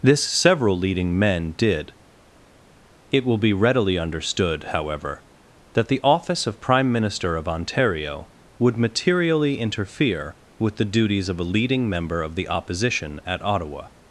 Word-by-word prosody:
This 140 +2 +6
several 125 - +4
leading 90 -1 -1
men 90 -6 +1
did. 95 -4 -1 1.2
It 135 -1 +3
will 120 -3 +1
be 110 0 +3
readily 105 -3 +3
understood, 80 0 -2
however, 75 -1 -5 0.5
that 115 - +1
the 135 -1 +1
office 165 +3 +2
of 115 -1 -5
prime 130 +1 +3
minister 105 -6 -1
of 80 -1 -6
Ontario 80 -3 -2 0.3
would 120 -1 +2
materially 155 +3 +2
interfere 105 -3 -2 0.2
with 110 -1 -2
the 115 - +1
duties 100 -2 +1
of 90 -2 -4
a - - -2
leading 120 +7 +1
member 85 -3 -3
of 80 +1 -9
the 95 - -4
Opposition 85 -3 -2
at 90 +1 -4
Ottawa. 90 -8 -4
100 Hz, 145 wpm, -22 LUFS, 85-120 Hz, 1.2 s, This